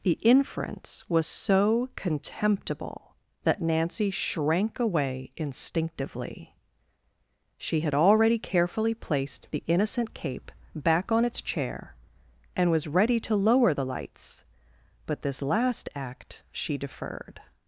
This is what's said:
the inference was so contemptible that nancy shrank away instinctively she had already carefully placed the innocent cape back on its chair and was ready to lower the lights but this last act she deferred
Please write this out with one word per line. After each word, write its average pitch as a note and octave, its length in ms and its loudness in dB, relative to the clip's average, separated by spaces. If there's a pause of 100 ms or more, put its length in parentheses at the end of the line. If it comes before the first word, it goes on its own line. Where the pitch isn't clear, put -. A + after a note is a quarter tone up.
the F3+ 200 2
inference - 840 2
was E3 200 2
so G#3+ 680 2
contemptible - 1200 -2 (280)
that - 180 2
nancy E3 480 0
shrank F3 720 -2
away C#3 580 -2
instinctively D3+ 1160 -4 (1040)
she D#3 220 -2
had D3+ 120 0
already G#3+ 460 6
carefully A3 560 0
placed - 560 -4
the C#3+ 160 -4
innocent A3 480 0
cape - 360 -6 (220)
back E3 380 0
on A3+ 140 2
its A#3+ 160 -4
chair - 560 -6 (580)
and F3+ 160 2
was D#3+ 160 2
ready G#3+ 340 2
to G#3+ 140 -2
lower G#3 400 4
the C#3 100 0
lights - 600 -8 (600)
but - 180 -4
this C#3 200 -4
last A3+ 540 0
act - 460 -12 (100)
she - 240 -4
deferred - 640 -8 (260)